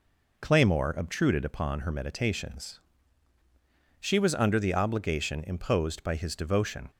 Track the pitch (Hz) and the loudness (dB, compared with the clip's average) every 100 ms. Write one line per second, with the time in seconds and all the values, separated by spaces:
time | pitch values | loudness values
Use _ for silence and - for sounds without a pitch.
0 | _ _ _ _ - 151 113 78 69 78 | _ _ _ _ 4 6 6 4 0 -2
1 | 85 - 160 76 76 - 73 71 82 73 | -6 2 2 2 0 -4 -4 -2 -4 -4
2 | 67 - 120 92 - 69 - - _ _ | -6 -2 -2 -2 -8 -12 -16 -18 _ _
3 | _ _ _ _ _ _ _ _ _ _ | _ _ _ _ _ _ _ _ _ _
4 | - 202 196 - 110 110 101 87 107 113 | 0 2 2 2 2 2 2 0 0 -2
5 | 90 78 - 73 80 87 - 104 78 - | -2 -2 -2 -6 -6 -6 0 0 0 -4
6 | - 80 87 - 80 101 104 - - | -6 -4 -4 -6 0 0 0 -6 -14